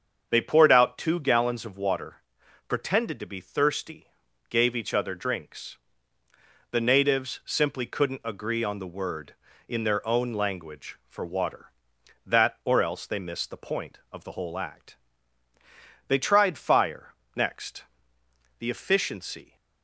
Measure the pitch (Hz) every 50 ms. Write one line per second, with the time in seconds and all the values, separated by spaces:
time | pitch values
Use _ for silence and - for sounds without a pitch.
0 | _ _ _ _ _ _ 120 117 113 - - 160 160 147 135 123 123 - - -
1 | - 160 170 175 139 135 120 117 120 123 120 117 - 110 92 98 98 98 92 82
2 | 78 78 - _ _ _ _ _ _ _ - _ _ _ 127 117 - - 185 226
3 | 240 185 147 110 110 87 98 92 - _ _ 151 143 147 147 - - - - 78
4 | _ _ _ _ _ _ _ _ _ _ - 117 120 123 117 120 104 - - 107
5 | 95 101 92 90 - 127 120 90 76 _ - - - - - _ _ _ _ _
6 | _ _ _ _ _ _ _ _ _ _ _ _ _ _ - 120 117 120 131 139
7 | 139 139 135 135 131 - - - _ - - - 151 139 - 131 123 110 - -
8 | 147 131 131 - - 117 104 92 107 110 117 117 113 104 104 101 95 90 85 98
9 | 95 90 82 78 76 - - _ _ _ - _ _ - 120 117 110 107 104 104
10 | - 113 117 123 123 123 113 104 104 101 95 90 - - - - - - - _
11 | _ _ - - 92 85 90 95 90 82 - - - - _ _ _ _ _ _
12 | _ - - _ _ 98 110 117 110 117 - _ _ 123 127 117 92 82 87 -
13 | - - 107 101 92 87 85 - - - - - - - 160 123 - - - -
14 | _ _ - 92 - 139 113 - 90 85 82 92 92 78 78 82 _ - - _
15 | _ _ _ _ _ _ _ _ _ _ _ _ _ _ - - - - - _
16 | _ _ 135 135 - - 202 208 208 190 156 - - - 143 123 101 85 76 -
17 | - - _ _ _ _ _ 123 117 - - - - - _ - - _ _ _
18 | _ _ _ _ _ _ _ _ _ _ _ _ 120 117 113 - - - 190 196
19 | - - 110 95 - - - - - _ _ _ _ _ _ _